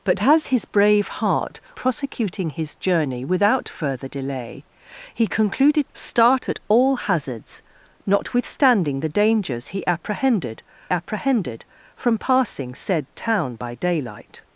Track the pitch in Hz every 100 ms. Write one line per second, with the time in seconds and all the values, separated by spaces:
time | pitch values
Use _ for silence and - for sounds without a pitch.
0 | - 175 220 302 - 247 - 202 208 208
1 | 202 - 214 143 - - - - - -
2 | 277 - 208 - 170 143 151 - 185 175
3 | 143 123 135 180 202 254 - - 147 131
4 | 135 139 135 135 117 113 - _ - -
5 | - - 220 - 214 - 277 302 - -
6 | - - 233 262 - - _ 226 262 262
7 | - 165 135 113 - - _ _ _ _
8 | - 202 - 247 - - 269 226 151 135
9 | 151 208 214 220 190 120 - 196 - 165
10 | - 202 262 220 123 113 _ - - 180
11 | - 202 269 247 160 113 - - - -
12 | 247 226 - 254 240 - 123 127 - 170
13 | 135 - - 214 135 117 120 120 175 170
14 | 123 107 - - _